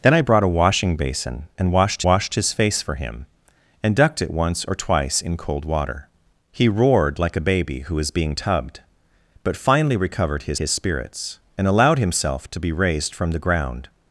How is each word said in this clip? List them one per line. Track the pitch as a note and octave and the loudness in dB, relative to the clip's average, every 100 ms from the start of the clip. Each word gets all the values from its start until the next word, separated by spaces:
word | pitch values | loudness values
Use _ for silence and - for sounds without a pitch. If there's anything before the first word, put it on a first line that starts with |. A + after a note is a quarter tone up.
Then | B2+ | 6
I | E3 | 4
brought | C3+ A2 | 4 4
a | G2 | 4
washing | E2+ F2 - F#2+ D#2 | 4 2 2 -2 0
basin | C#2 C#2 - A#1+ D2+ - | -2 -4 -8 -10 -12 -2
and | F#2 | 2
washed | F2+ F#2+ - | 4 2 2
washed | F2+ F#2+ - | 2 2 2
his | - G2 | -2 -2
face | - G#2+ - | 0 0 0
for | - | -6
him, | D2 B1 A1+ C2+ _ _ _ _ _ | -6 -6 -10 -16 _ _ _ _ _
and | G#2+ | 0
ducked | G#2 D#3 D#3 | 4 2 2
it | E2+ | -4
once | D#2+ E2+ F2 | 0 0 -2
or | - | -4
twice | F#2+ - E2 C#2 - | -6 0 0 2 -4
in | F2+ E2 | -4 -4
cold | - D2 | -4 -6
water. | D2+ D#2 C#2+ - - _ _ _ _ | -2 -2 -2 -8 -14 _ _ _ _
He | - A#2+ | 2 2
roared | G2+ C3 A#2+ D2 D2+ | 4 4 4 2 0
like | E2+ - | -2 0
a | |
baby | D#2+ F#2 E2+ C2 | 0 0 -2 -6
who | D2 D#2 | -4 -4
is | D2+ | -2
being | F2+ D#2+ | -2 -2
tubbed, | D2 - E2+ C2+ - _ _ _ _ _ _ | -4 -2 -2 -4 -16 _ _ _ _ _ _
but | - - | -6 -2
finally | - C#3 D3+ A2+ | 0 2 2 0
recovered | F2+ - E2+ D2 | -2 0 -2 -2
his | - | -4
his | D2 D#2 | -4 -4
spirits, | - F#2+ C#2+ - - - - _ - | -4 -2 -4 -6 -12 -14 -14 _ -2
and | G2 | 2
allowed | G2+ C3 D#3+ | 4 4 4
himself | F#2+ - D2 C2+ - | 0 0 -4 -4 -8
to | E2 | -6
be | E2+ | -4
raised | D#2+ F#2 D#2 - | 0 0 0 -4
from | - E2+ | -4 -4
the | D#2+ | -2
ground. | F#2 E2+ C2+ A#1+ B1+ _ _ | 0 0 -2 -8 -14 _ _